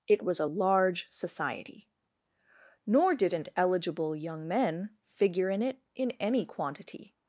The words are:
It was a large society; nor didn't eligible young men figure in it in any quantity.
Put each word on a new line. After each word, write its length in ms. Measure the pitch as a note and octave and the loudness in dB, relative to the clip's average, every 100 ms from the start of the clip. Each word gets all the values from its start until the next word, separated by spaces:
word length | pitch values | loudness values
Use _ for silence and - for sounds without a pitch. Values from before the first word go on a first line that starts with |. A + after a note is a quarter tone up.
| - | 4
It 160 | G#3 | 2
was 160 | G#3+ E3+ | 2 -2
a 60 | |
large 640 | D3+ E3+ F#3 F#3+ F#3 F3 - | -2 0 4 4 4 0 -10
society; 760 | - F3 - C#3+ - - - _ _ _ _ _ _ _ - - _ - | -10 -8 -4 -4 -4 -12 -18 _ _ _ _ _ _ _ -20 -20 _ 2
nor 280 | B3 F#4 | 4 4
didn't 360 | D4 F#3 E3+ - - | 4 2 0 -4 0
eligible 600 | F#3 F#3 E3+ D#3+ D#3 D3+ | 2 2 -2 -2 -4 -4
young 320 | D#3+ D#3+ D#3+ | -6 -8 -2
men 440 | G#3 A#3 D#3+ G#3 _ _ | 0 0 -2 -8 _ _
figure 420 | _ G3+ F3 F#3 | _ 2 2 0
in 120 | G3 | 0
it 180 | B3 C4 _ - | -2 -4 _ -4
in 160 | B3+ | -4
any 340 | - G#3 B3+ - | -2 0 0 -2
quantity. 720 | - D3 D3+ - - A3 _ | -4 -6 -6 -12 -16 -18 _